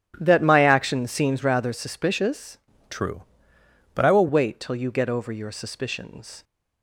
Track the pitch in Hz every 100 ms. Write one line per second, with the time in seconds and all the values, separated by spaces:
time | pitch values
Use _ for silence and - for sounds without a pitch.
0 | _ - 165 170 156 151 143 135 - 135
1 | 120 - 143 135 135 127 120 113 120 -
2 | 165 - 202 294 - - _ _ _ -
3 | 98 - - _ _ _ _ _ _ -
4 | 131 202 170 147 117 - - 123 127 117
5 | 120 120 113 110 107 - 110 - 127 -
6 | - - - - _ _ _ _